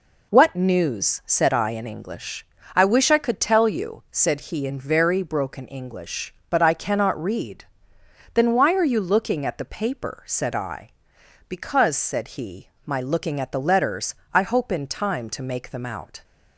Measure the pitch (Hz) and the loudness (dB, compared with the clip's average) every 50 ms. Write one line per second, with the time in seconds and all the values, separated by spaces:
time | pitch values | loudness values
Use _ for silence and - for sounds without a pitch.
0 | _ _ _ _ _ _ 196 240 320 320 - 180 185 190 180 180 175 147 117 101 | _ _ _ _ _ _ 6 6 6 6 4 0 2 2 4 2 2 0 -2 -2
1 | 92 - - - _ - - - 160 135 139 120 110 107 117 113 113 117 107 107 | -4 -4 -4 -6 _ -6 0 2 2 2 2 2 0 0 -4 -6 -8 -8 -10 -10
2 | 104 - 87 120 - - - - - _ _ _ - - - 180 190 196 220 262 | -10 -12 -12 -10 -10 -12 -12 -14 -16 _ _ _ -20 -2 2 4 4 6 6 4
3 | 262 - 302 302 - - 208 - - - 220 220 226 226 180 131 85 58 - - | 4 4 2 2 2 -2 -2 -2 0 4 4 6 6 4 2 -2 -4 -6 -8 -14
4 | _ _ - - - 175 147 143 - - 170 151 139 135 139 139 131 135 156 160 | _ _ -4 -2 0 0 0 -2 -4 -6 -4 -4 -2 -4 -4 -6 -2 0 2 4
5 | 165 170 180 190 185 151 160 147 139 127 - 135 127 - - 135 127 127 117 92 | 4 4 2 0 -2 -2 -2 -2 -2 -2 -4 -12 -12 -10 -10 -10 -10 -10 -10 -12
6 | 85 - - - - - _ _ _ _ 180 160 170 160 165 - - - 208 202 | -10 -10 -10 -10 -10 -12 _ _ _ _ 4 6 6 6 4 2 -2 -2 0 2
7 | 202 196 - - 156 185 226 233 135 107 95 - - - _ _ - _ - - | 2 2 0 -2 -2 -4 -2 -4 -4 -6 -10 -14 -18 -20 _ _ -20 _ -20 -20
8 | - - _ _ - - - 233 240 240 233 240 269 320 370 381 349 285 247 220 | -20 -20 _ _ -20 -2 0 2 2 4 4 4 4 4 4 2 0 2 0 0
9 | 190 170 196 220 - - 185 151 143 127 - - - _ - - 214 240 269 _ | 0 2 2 2 2 0 -4 -2 -2 -4 -4 -6 -10 _ -6 -4 -4 -4 -4 _
10 | - - - - - - - - 143 120 113 110 98 90 80 - 98 - _ _ | -8 -8 -8 -10 -10 -8 -4 -4 -2 -2 -2 -4 -4 -6 -8 -12 -14 -20 _ _
11 | _ _ _ _ _ _ - _ _ _ 190 - - - - 277 233 170 143 - | _ _ _ _ _ _ -20 _ _ _ -12 -12 -10 -2 2 4 4 4 2 -2
12 | - - - 120 113 - - - 123 98 87 98 120 _ _ _ _ 151 143 131 | -6 -4 -4 -4 -6 -6 -8 -8 -8 -8 -10 -14 -16 _ _ _ _ -4 -4 -4
13 | 127 131 165 165 - 170 143 143 131 - - 135 135 165 185 190 156 110 95 98 | 0 -2 -2 -2 -2 -4 -4 -4 -4 -4 -4 -4 2 2 2 2 2 0 -2 -4
14 | - - - - _ _ - 185 196 - 233 254 240 - 202 147 143 135 - - | -6 -8 -10 -12 _ _ 0 0 0 2 0 0 0 0 -4 -4 -4 -8 -6 -4
15 | 202 202 180 131 117 110 - - 131 127 127 127 - - - 123 120 123 113 90 | -2 -2 -2 -4 -4 -6 -8 -8 -6 -4 -4 -6 -6 -8 -8 -8 -6 -6 -8 -8
16 | 71 - - - _ _ _ _ _ _ _ | -10 -14 -20 -20 _ _ _ _ _ _ _